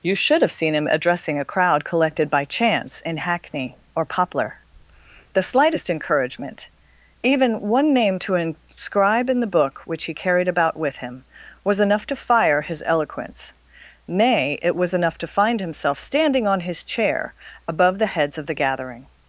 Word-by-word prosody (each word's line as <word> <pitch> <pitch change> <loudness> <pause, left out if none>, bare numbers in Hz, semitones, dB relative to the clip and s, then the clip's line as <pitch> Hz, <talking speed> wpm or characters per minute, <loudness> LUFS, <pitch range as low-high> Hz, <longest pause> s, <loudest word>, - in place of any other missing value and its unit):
You 185 +3 +1
should 305 +11 +4
have - - +4
seen 160 -1 +1
him 150 0 0
addressing 160 -1 +1
a 140 - -5
crowd 180 -6 +2
collected 160 -3 0
by 140 -1 +1
chance 230 +9 0
in 165 -1 -5
Hackney 155 -6 -5 0.2
or 165 -1 -1
Poplar. 180 -1 -2 0.7
The 190 - +3
slightest 295 - +3
encouragement, - - -3 0.5
even 255 -4 +3
one 255 +9 +2
name 210 -8 +3
to 185 0 -1
inscribe 195 - 0
in 255 -1 +1
the 220 -6 -3
book 135 -5 +1
which 165 -2 -6
he 165 - -6
carried 180 +2 +1
about 170 -3 +1
with 145 -4 -3
him, 125 +1 -12 0.4
was 205 +1 +2
enough 205 +1 +2
to 280 - -4
fire 225 - +3
his 155 0 -7
eloquence; 160 -2 -3 0.6
nay, 210 - +2
it 175 - +1
was 180 +1 -1
enough 170 -2 0
to 170 - -7
find 215 +6 +1
himself 155 -5 -2
standing 275 -6 +1
on 195 -2 +1
his 175 -1 -4
chair - - -2 0.3
above 180 +3 +2
the 220 -3 0
heads 150 -2 -1
of 150 - -8
the 160 -2 -4
gathering. 130 -1 -3
175 Hz, 170 wpm, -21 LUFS, 155-210 Hz, 0.7 s, should